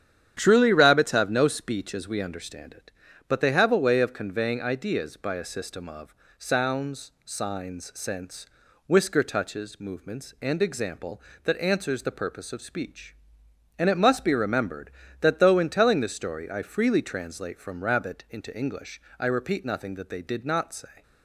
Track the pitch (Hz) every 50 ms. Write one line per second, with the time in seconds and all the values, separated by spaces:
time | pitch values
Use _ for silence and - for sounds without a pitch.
0 | _ _ _ _ _ _ _ - - 190 214 240 247 233 202 156 147 143 143 147
1 | 147 - - 113 107 95 107 120 147 147 147 - _ - 117 98 92 - - 98
2 | 87 98 110 104 95 90 82 85 - - - 78 73 - - - _ - _ _
3 | _ - - - _ _ 131 131 - 139 135 170 214 226 240 202 139 123 123 127
4 | 123 120 - - 107 101 90 113 113 117 120 120 - 123 131 131 - 214 175 104
5 | 78 76 - - - 104 92 87 85 - - 98 90 - - 92 90 82 76 76
6 | 78 _ _ _ _ _ _ _ - - 135 127 127 131 131 135 139 143 139 -
7 | - - _ _ _ - - - 110 101 101 95 92 92 90 87 - - _ -
8 | - - 98 90 90 90 - - - _ _ _ _ _ _ _ _ - 160 190
9 | 185 - - 151 127 - - 107 - - - 107 104 104 - _ 104 98 92 87
10 | _ 98 107 135 - - - _ - 131 151 170 196 190 139 120 113 92 80 -
11 | - 85 95 - - - - _ _ - 165 - 170 185 196 190 - 147 135 123
12 | - 131 - - 104 90 - - 90 - - 113 - - _ 175 143 - _ -
13 | - - _ _ _ _ - _ _ _ _ _ _ _ _ - 165 190 190 170
14 | 196 247 262 - - - 143 120 107 98 113 131 117 87 76 73 71 - - -
15 | - - - - - 156 156 - 185 185 190 180 170 147 - 190 226 247 220 151
16 | 117 101 - - - 92 80 78 82 90 95 104 95 - - - 226 254 233 160
17 | - - - 95 87 85 80 - 95 87 - _ - 101 92 87 92 110 123 120
18 | - 92 87 - - _ - 110 - - - 110 135 143 - - - - - -
19 | _ - - _ 123 127 127 123 123 - 202 - - - 107 - - 98 98 92
20 | 92 _ 101 90 87 - 117 120 120 143 160 165 - - - - - - - -
21 | _ _ _ _